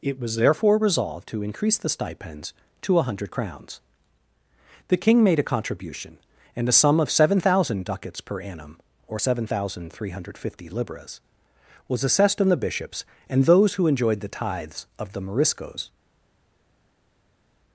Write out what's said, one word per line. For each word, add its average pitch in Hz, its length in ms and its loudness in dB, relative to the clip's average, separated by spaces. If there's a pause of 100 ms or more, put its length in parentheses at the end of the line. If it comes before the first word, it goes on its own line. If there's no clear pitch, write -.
It 139 180 -4
was 117 160 -4
therefore 156 420 4
resolved 113 500 -2
to 107 160 -6
increase 202 340 -2
the - 120 -4
stipends 78 640 -8 (280)
to 180 160 2
a 160 60 4
hundred 101 260 -4
crowns. - 520 -8 (1040)
The 180 100 2
king 226 260 6
made 175 160 6
a - 120 -2
contribution, 85 680 -6 (380)
and 120 120 -2
a 123 100 4
sum 151 220 6
of 151 120 0
seven 165 280 4
thousand 165 460 0
ducats 95 340 -8
per 95 220 -8
annum 85 380 -12 (280)
(or 107 120 -6
seven 120 280 0
thousand 101 480 -4
three 101 180 -8
hundred 90 280 -10
fifty 85 300 -8
libras) 80 520 -8 (680)
was 131 160 -2
assessed 196 360 2
on 190 80 4
the 175 80 4
bishops - 480 -6 (240)
and 135 160 2
those 185 300 6
who 170 140 2
enjoyed 113 320 2
the 104 100 -8
tithes 90 560 -6 (140)
of 101 140 -8
the 101 60 -4
Moriscos. 98 680 -2 (1800)